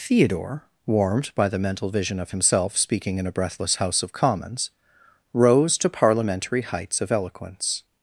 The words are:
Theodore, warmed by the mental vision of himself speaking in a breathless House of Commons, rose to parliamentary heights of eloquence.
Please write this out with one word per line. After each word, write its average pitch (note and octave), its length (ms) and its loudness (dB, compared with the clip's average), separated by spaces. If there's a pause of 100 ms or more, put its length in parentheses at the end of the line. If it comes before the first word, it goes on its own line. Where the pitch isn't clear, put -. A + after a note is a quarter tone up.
Theodore, A#2 600 0 (220)
warmed G#2+ 480 2
by G#2 120 2
the G2 120 -2
mental F#2+ 320 -4
vision G2 280 -2
of F2 120 -8
himself F#2+ 480 0
speaking G2+ 400 -2
in F#2 100 -4
a F#2 60 -6
breathless F#2 420 -2
House F#2 260 -2
of - 120 -8
Commons, G#2 580 -2 (640)
rose B2 440 6
to F#3 120 0
parliamentary A2 720 2
heights F#2+ 400 -6
of G2 100 -2
eloquence. F#2 720 -6 (200)